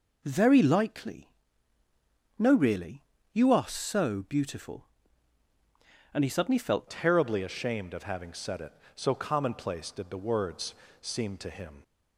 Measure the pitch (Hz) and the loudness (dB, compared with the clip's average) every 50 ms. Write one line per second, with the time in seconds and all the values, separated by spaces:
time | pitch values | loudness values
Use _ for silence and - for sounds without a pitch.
0 | _ _ _ _ _ 147 131 156 214 254 277 269 180 127 156 196 226 - _ - | _ _ _ _ _ -6 0 4 6 8 8 8 8 8 6 4 2 0 _ -12
1 | - 113 85 - - _ _ _ _ _ _ _ _ _ _ _ _ _ _ _ | -12 -12 -12 -12 -18 _ _ _ _ _ _ _ _ _ _ _ _ _ _ _
2 | _ _ _ _ _ _ _ - 208 254 285 226 147 117 104 90 87 82 110 143 | _ _ _ _ _ _ _ 0 4 4 6 6 6 4 2 0 -4 -10 -14 -18
3 | _ _ _ _ _ _ _ 208 247 262 247 175 110 - - - - - - 208 | _ _ _ _ _ _ _ 2 4 6 4 4 2 -2 -10 -10 -10 -4 -2 0
4 | 175 120 101 98 95 _ 139 147 143 139 - - - - - - _ _ _ _ | 0 0 -2 -4 -6 _ -2 -2 -2 -2 -6 -12 -12 -12 -14 -14 _ _ _ _
5 | _ _ _ _ _ _ _ _ _ _ _ _ _ _ _ _ _ _ - _ | _ _ _ _ _ _ _ _ _ _ _ _ _ _ _ _ _ _ -20 _
6 | _ _ - 147 143 131 - - 175 - 262 240 - - 104 - - - - - | _ _ -2 0 0 0 0 -2 0 0 0 0 2 0 -2 -2 -2 -8 -12 -2
7 | - 165 175 170 151 120 110 98 95 92 - - - 123 117 107 95 87 90 87 | 0 2 4 4 2 2 -2 -4 -4 -6 -8 -6 -4 -4 -4 -4 -6 -8 -10 -10
8 | - 104 95 90 87 85 85 - - - 95 85 82 73 _ _ _ - _ - | -6 -6 -6 -6 -8 -12 -14 -10 -8 -8 -8 -8 -10 -14 _ _ _ -20 _ -4
9 | - 139 127 - - - 151 147 139 123 110 - - 104 87 82 78 - - - | -2 -2 -2 -2 -2 -2 -2 0 0 -2 -4 -4 -6 -6 -6 -6 -8 -12 -10 -10
10 | 95 90 98 95 95 113 117 107 98 85 80 - - - - - - - - _ | -10 -10 -10 -8 -4 -2 0 0 0 -2 -6 -10 -12 -12 -12 -16 -20 -20 -20 _
11 | - - - - 117 101 98 90 - 92 - - 92 80 71 71 _ _ _ _ | -12 -8 -6 -6 -6 -6 -8 -10 -12 -12 -12 -12 -14 -14 -14 -20 _ _ _ _
12 | _ _ _ | _ _ _